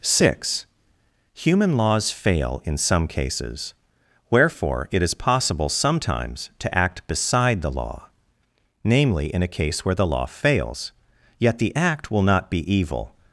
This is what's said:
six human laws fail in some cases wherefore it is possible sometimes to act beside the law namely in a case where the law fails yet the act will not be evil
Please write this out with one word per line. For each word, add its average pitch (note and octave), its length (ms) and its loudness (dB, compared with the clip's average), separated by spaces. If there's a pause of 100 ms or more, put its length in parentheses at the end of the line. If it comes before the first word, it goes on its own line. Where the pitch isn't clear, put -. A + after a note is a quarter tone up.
six - 640 0 (640)
human F3+ 460 2
laws A2 320 2
fail C2+ 560 -2
in D#2 100 -2
some E2 320 0
cases - 680 -6 (560)
wherefore G2 580 2
it F2+ 140 2
is F2 100 0
possible G2 560 -2
sometimes B1+ 880 -2
to - 180 -6
act F#2 320 0
beside B2 540 0
the D2+ 80 -2
law A#1+ 400 -6 (760)
namely A2 440 4
in F2 160 0
a E2 120 -4
case D2+ 300 -2
where F#2 80 2
the F#2 140 2
law B1+ 180 0
fails C2+ 680 -2 (460)
yet A#2 220 2
the A2+ 180 0
act D#3+ 380 -2
will G#2 100 2
not F#2+ 260 2
be F#2 100 -2
evil D#2 580 -2 (160)